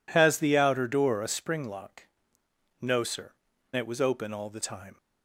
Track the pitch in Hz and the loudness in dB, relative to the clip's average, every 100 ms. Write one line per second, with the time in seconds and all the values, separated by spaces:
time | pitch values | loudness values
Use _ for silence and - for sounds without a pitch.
0 | - 170 160 143 151 143 143 131 123 139 | 2 6 6 4 2 4 4 2 0 2
1 | 139 104 110 - - 160 123 98 98 - | 2 0 -2 -6 -6 -6 -6 -10 -14 -20
2 | _ _ _ _ _ _ _ _ 123 123 | _ _ _ _ _ _ _ _ -2 0
3 | 117 - - _ _ _ _ 127 113 120 | 0 -8 -14 _ _ _ _ -6 -6 -2
4 | 131 120 107 107 104 107 - 101 95 - | 0 0 -6 -8 -10 -8 -10 -10 -16 -20
5 | _ _ | _ _